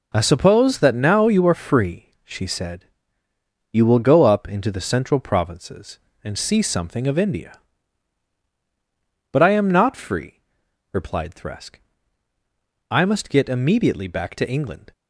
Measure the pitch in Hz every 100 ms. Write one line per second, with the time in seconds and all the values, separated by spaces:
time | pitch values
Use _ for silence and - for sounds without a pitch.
0 | _ 110 - 143 185 214 262 262 143 120
1 | 139 214 220 190 175 165 - 135 92 85
2 | _ _ _ - 92 - 87 87 _ _
3 | _ _ _ _ _ _ _ 110 113 120
4 | 117 170 123 104 - 101 104 95 - 123
5 | 131 143 - 95 87 85 - - - -
6 | _ _ 107 101 - 220 196 - 87 113
7 | 135 143 208 98 - - _ _ _ _
8 | _ _ _ _ _ _ _ _ _ _
9 | _ _ _ 135 175 208 196 180 240 -
10 | - 87 - _ _ _ _ _ _ 98
11 | - 90 80 - 76 64 - _ _ _
12 | _ _ _ _ _ _ _ _ _ 120
13 | 185 214 - 139 127 127 131 233 160 82
14 | 95 87 87 - - 135 147 67 - _